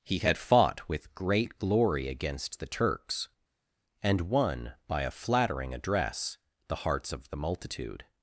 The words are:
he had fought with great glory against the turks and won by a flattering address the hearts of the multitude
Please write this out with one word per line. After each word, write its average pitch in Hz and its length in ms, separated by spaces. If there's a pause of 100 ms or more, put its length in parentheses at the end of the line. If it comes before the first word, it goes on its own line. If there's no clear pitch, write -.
he 92 160
had 87 180
fought - 520
with - 260
great 101 440
glory 95 480
against 69 520
the - 80
turks - 640 (720)
and 98 200
won 87 520 (140)
by 73 140
a 64 80
flattering 71 640
address 82 640 (300)
the 76 100
hearts - 340
of 65 180
the - 80
multitude 71 680 (180)